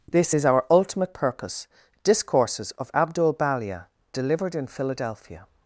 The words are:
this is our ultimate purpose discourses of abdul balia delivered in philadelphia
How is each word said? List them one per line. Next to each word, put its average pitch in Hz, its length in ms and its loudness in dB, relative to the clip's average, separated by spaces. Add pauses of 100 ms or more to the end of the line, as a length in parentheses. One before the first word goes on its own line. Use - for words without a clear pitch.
this 170 260 2
is 147 120 2
our 131 260 4
ultimate 185 440 2
purpose - 540 -6 (380)
discourses 131 680 2
of - 220 -10
abdul 160 380 2
balia 120 560 -4 (240)
delivered 165 420 -2
in 139 140 -6
philadelphia 117 800 -8 (180)